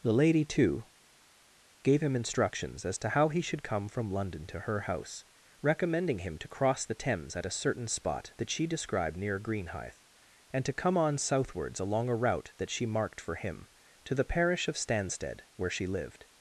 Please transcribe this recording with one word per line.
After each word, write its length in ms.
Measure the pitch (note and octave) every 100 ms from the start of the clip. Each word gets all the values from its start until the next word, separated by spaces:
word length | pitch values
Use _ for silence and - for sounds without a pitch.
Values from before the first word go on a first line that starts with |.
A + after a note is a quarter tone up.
The 100 | A#2+
lady, 300 | A2 D#3 E3
too, 420 | D3+ - G#2 D2 - - - - - - - - - -
gave 200 | C3+ C#3+
him 140 | D3 C3
instructions 720 | A#2 - G2+ - C#2 C2 F2+
as 100 | F#2+
to 120 | A2
how 180 | C#3+ D#3
he 140 | E3
should 200 | E3+ D3+
come 240 | - G#2 G2+
from 240 | - A2
London 360 | F#2+ G2 E2 E2+
to 140 | E2+
her 200 | - G#2
house, 440 | G2+ E2+ - - - - - -
recommending 580 | C#3+ D#3+ F3 E3 F3+ A2+
him 200 | F#2 D#2
to 100 | -
cross 380 | - C3 C3 -
the 80 |
Thames 420 | A#2 C#3 G2 C#2 F2
at 80 |
a 120 | F#2 -
certain 300 | D3 - A2+
spot 460 | - F2 C#2 - -
that 140 | A#2
she 160 | - E3
described 500 | E3 - G2 D#2+ E2
near 240 | G#2 G2
Greenhithe, 640 | A2 G#2+ E2+ E2 A#1 - - - - - -
and 120 | C3
to 80 | B2+
come 240 | - F3+ F#3
on 220 | D#3 C#3+
southwards 640 | - C3+ B2+ F2 C2+ A#2+
along 280 | F#2+ G#2+ B2
a 60 |
route 380 | A#2 A#2+ F2 - -
that 120 | F#2
she 160 | - A#2
marked 340 | A2 G#2 -
for 140 | -
him, 340 | D#2+ F#2+ - F2+ - - -
to 100 | -
the 100 | C3+
parish 440 | C3 E3+ F3 F3 -
of 100 | D3+
Stanstead, 640 | - A2 F#2+ - C#2 G#1+ - -
where 140 | F2+
she 160 | - F#2
lived. 400 | F#2+ B1+ - - -